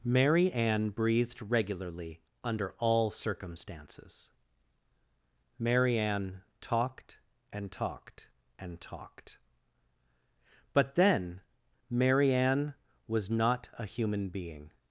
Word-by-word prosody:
Mary 145 +9 +5
Ann 110 -4 +1
breathed 115 +3 0
regularly 90 -7 -3 0.2
under 110 -6 -3
all 115 -2 +3
circumstances. 85 -6 -8 1.3
Mary 120 +1 +3
Ann 100 -3 -2 0.2
talked 120 +3 -3 0.3
and 100 -2 -7
talked - - -8 0.3
and 90 -2 -11
talked. - - -14 1.4
But 140 -1 +3
then, 95 - +3 0.5
Mary 130 +3 +4
Ann 135 +3 +2 0.3
was 110 -3 -1
not 115 +2 +1
a 115 - -6
human 105 -2 -3
being. 85 -5 -9
115 Hz, 95 wpm, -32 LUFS, 95-125 Hz, 1.4 s, Mary